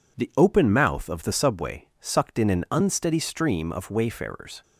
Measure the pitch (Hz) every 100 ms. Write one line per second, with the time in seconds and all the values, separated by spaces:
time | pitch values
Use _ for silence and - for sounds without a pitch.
0 | _ - 120 - 190 214 127 110 131 67
1 | - 85 - - 143 92 71 - _ _
2 | - - - - 107 90 - 147 196 -
3 | 170 160 - - 160 87 82 - - 104
4 | 117 - - - - - _